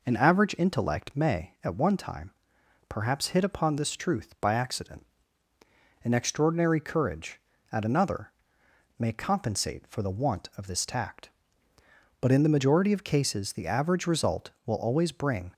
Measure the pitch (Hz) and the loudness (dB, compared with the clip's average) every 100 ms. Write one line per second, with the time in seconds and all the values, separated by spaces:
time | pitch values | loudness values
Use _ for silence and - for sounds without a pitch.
0 | - 110 147 180 208 - 180 135 92 76 | -2 4 6 6 2 2 0 2 0 -2
1 | - 139 160 87 82 _ 120 92 175 196 | -4 -2 0 0 -6 _ -6 0 2 2
2 | - 90 90 _ _ _ _ _ _ 113 | -4 -12 -14 _ _ _ _ _ _ -4
3 | 113 143 - 180 190 - 160 147 147 - | -2 -2 0 0 0 0 0 0 -4 -4
4 | - 127 - - 101 113 123 - - - | -2 -2 -4 -4 0 0 -2 -6 -10 -16
5 | _ _ _ _ _ _ _ _ _ _ | _ _ _ _ _ _ _ _ _ _
6 | 120 120 - - 156 165 165 160 - 165 | 0 0 0 0 2 2 2 2 0 -2
7 | 127 80 - - _ _ _ 113 107 143 | -2 -4 -12 -18 _ _ _ -4 0 2
8 | 190 - - _ _ _ _ _ _ _ | 2 -2 -8 _ _ _ _ _ _ _
9 | 117 - - 196 117 101 - - _ - | -4 -2 -2 -2 0 -4 -4 -8 _ -6
10 | 95 98 139 95 - - 98 87 - 127 | -4 -2 -2 -2 -8 -14 -8 -6 -4 -4
11 | 95 - - _ _ _ _ _ _ - | -6 -10 -20 _ _ _ _ _ _ -20
12 | _ _ 123 135 156 147 131 160 196 202 | _ _ 4 4 6 4 4 4 4 0
13 | - 147 135 104 98 - 82 113 156 185 | 0 0 0 -4 -6 -6 -2 -2 0 -2
14 | - 160 104 85 - _ - 104 113 139 | 0 0 0 -2 -8 _ -6 -2 0 0
15 | 170 - 143 107 90 | -2 -2 -2 -2 -6